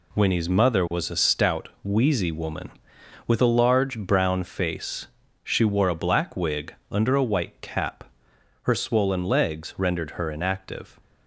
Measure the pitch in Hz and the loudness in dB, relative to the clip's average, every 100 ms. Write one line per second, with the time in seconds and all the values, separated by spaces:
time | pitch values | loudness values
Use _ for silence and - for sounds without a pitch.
0 | _ - 98 90 82 92 123 110 87 85 | _ 2 2 2 2 2 4 2 0 -2
1 | - 85 - - 101 80 - _ 101 101 | -4 -2 -2 2 0 0 -8 _ -2 2
2 | 139 131 87 80 80 78 - - _ - | 2 2 -2 -2 -4 -6 -10 -16 _ -20
3 | - - - 117 123 117 120 127 135 117 | -20 -14 -2 2 4 4 4 4 0 -6
4 | 92 95 92 92 90 - 85 85 - - | 2 2 4 0 -2 -4 -4 -4 -10 -12
5 | - _ _ _ - - 110 101 95 82 | -14 _ _ _ -6 0 2 2 2 0
6 | 87 107 175 - 82 76 76 - _ 101 | 0 0 0 -4 -2 -2 -8 -16 _ 0
7 | 113 139 123 98 87 _ - - 80 - | 2 2 2 0 -2 _ -8 -4 -4 -8
8 | - _ _ _ _ _ - 117 - 110 | -20 _ _ _ _ _ -2 -2 0 0
9 | 98 92 90 135 104 80 80 - 92 87 | 2 0 0 0 0 -4 -10 -2 0 0
10 | 80 - 82 76 90 95 - - - - | -4 -4 -6 -2 -4 -4 -8 -14 -14 -20
11 | _ _ | _ _